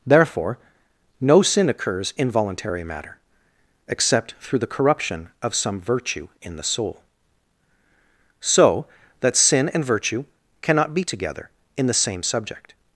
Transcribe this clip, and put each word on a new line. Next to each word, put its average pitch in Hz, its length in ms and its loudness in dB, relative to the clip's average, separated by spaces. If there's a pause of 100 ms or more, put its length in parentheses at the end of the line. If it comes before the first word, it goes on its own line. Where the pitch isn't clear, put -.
Therefore 127 520 4 (600)
no 143 220 8
sin 190 280 2
occurs 98 480 -4
in 127 140 0
voluntary 98 520 -2
matter, 78 340 -12 (720)
except - 520 0
through - 200 -4
the 110 80 -2
corruption 135 640 -2 (120)
of 117 120 -4
some 98 280 -4
virtue 87 460 -4 (140)
in 85 160 -12
the 76 60 -12
soul: - 400 -6 (1400)
so 113 480 4 (320)
that 127 160 0
sin 139 340 2
and 160 160 -2
virtue 120 400 -2 (360)
cannot 151 320 0
be 180 100 -2
together 90 460 -8 (280)
in 135 100 0
the 120 60 2
same 92 300 -2
subject. - 500 -6 (220)